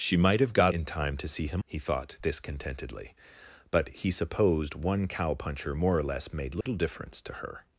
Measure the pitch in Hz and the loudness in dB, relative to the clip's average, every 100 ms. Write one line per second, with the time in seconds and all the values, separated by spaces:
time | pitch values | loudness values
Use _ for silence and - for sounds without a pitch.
0 | - 87 92 110 131 104 92 82 78 - | 4 6 6 6 4 6 6 4 -4 -2
1 | 73 73 85 - 78 92 - 80 - 67 | -2 -2 -2 0 0 -4 -4 -6 -2 -4
2 | 69 - 82 73 - 71 71 67 - 52 | -4 -4 -4 -2 -6 -8 -6 -8 -10 -10
3 | 50 _ - - - - _ 85 80 - | -14 _ -20 -20 -20 -20 _ 2 2 -2
4 | 95 - 82 - 101 80 73 73 85 98 | 0 2 0 4 4 4 -2 -2 0 0
5 | 95 - 82 73 - 71 76 71 90 85 | -2 -2 -2 -2 -4 -6 -4 0 2 4
6 | 71 67 - 78 67 85 131 98 82 - | 0 -4 -4 -4 -4 -4 -4 -2 -2 -4
7 | - - - - - - _ | -12 -12 -12 -10 -12 -12 _